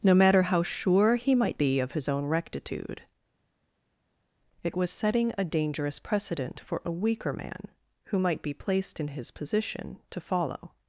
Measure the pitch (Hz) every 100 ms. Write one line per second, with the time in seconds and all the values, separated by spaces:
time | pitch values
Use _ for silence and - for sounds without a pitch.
0 | 196 185 190 190 180 175 170 - 190 185
1 | 214 240 269 254 220 - 143 135 131 160
2 | 139 139 143 160 - 143 - - - -
3 | - _ _ _ _ _ _ _ _ _
4 | _ _ _ _ _ _ 180 - - -
5 | 214 233 233 - 175 160 151 147 147 -
6 | - 202 - - 131 - - - - 170
7 | 220 226 151 127 - - - _ _ _
8 | - 190 185 160 147 143 - 190 185 -
9 | 147 143 - - 147 208 - - - 190
10 | _ 180 - 180 147 101 - _